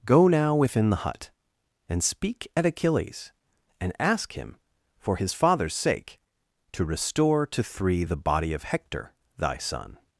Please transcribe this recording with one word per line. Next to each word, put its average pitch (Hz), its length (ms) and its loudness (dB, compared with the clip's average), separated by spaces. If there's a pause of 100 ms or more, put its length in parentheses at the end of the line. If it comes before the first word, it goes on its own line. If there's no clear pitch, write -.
Go 160 220 8
now 151 280 4
within 120 340 4
the 98 80 4
hut - 340 -8 (580)
and 85 140 -2
speak - 540 -6
at 170 100 2
Achilles - 640 -2 (480)
and 92 180 -4
ask 202 360 -2
him, 58 220 -12 (420)
for 95 180 0
his 92 200 -2
father's 160 400 2
sake, - 440 -4 (540)
to 95 120 -2
restore 151 640 0
to - 180 -4
three 90 400 -2
the 82 140 -2
body 78 360 -2
of 76 120 -6
Hector, - 480 -6 (260)
thy 69 200 -2
son."' 50 400 -10 (220)